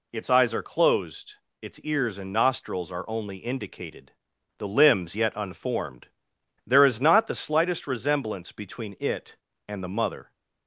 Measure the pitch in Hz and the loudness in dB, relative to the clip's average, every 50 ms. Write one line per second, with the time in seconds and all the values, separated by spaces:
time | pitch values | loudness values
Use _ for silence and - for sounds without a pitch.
0 | _ _ - 113 - - 127 127 127 117 110 104 92 - - 165 170 151 123 104 | _ _ -8 -8 0 2 4 4 4 2 0 -6 -6 -6 0 4 4 4 4 2
1 | 92 80 - - - - - _ _ _ _ _ - 104 - - - 151 151 143 | -2 -6 -12 -14 -16 -16 -20 _ _ _ _ _ -14 -14 -14 -10 -6 -4 -2 0
2 | 131 113 95 98 95 95 98 110 120 131 127 - _ - 98 92 87 80 90 87 | 0 -2 -2 -6 -8 -2 0 2 2 2 2 0 _ -4 -4 -4 -4 -4 -6 -8
3 | - 95 113 113 107 101 98 92 - 120 131 127 110 - - - 90 80 76 69 | -6 -4 -4 -4 -4 -6 -8 -8 -6 -6 -4 -4 -6 -8 -8 -10 -10 -10 -10 -14
4 | 67 - _ _ _ _ _ _ _ _ _ _ 110 98 104 127 151 147 117 95 | -18 -20 _ _ _ _ _ _ _ _ _ _ -6 -2 4 6 6 6 6 4
5 | 87 78 - 107 113 110 - 110 104 95 87 - - 127 123 104 87 71 64 62 | 0 -4 -2 0 -2 0 0 -4 -6 -6 -6 -8 -6 -4 -2 -2 -2 -4 -8 -14
6 | - _ _ _ _ _ _ _ _ _ _ _ _ 110 123 139 143 135 117 110 | -20 _ _ _ _ _ _ _ _ _ _ _ _ 2 6 6 6 6 4 2
7 | 131 156 180 214 220 - 131 - - - 151 156 170 175 175 - - 143 131 113 | 4 4 4 4 4 0 -6 -4 -4 0 2 2 2 2 -2 -6 -4 -4 -6 -2
8 | 85 147 147 143 120 110 104 92 87 - - - 107 - - - 113 101 104 _ | 0 0 0 0 0 -4 -6 -6 -8 -10 -10 -10 -10 -10 -8 -8 -8 -8 -6 _
9 | 139 135 107 90 _ - - _ _ _ _ _ _ - 107 98 92 90 98 113 | -2 -2 -2 -2 _ -16 -20 _ _ _ _ _ _ -8 -6 -6 -4 -4 -2 -2
10 | 113 95 76 67 69 _ _ _ _ _ _ _ _ | -2 -2 -2 -8 -14 _ _ _ _ _ _ _ _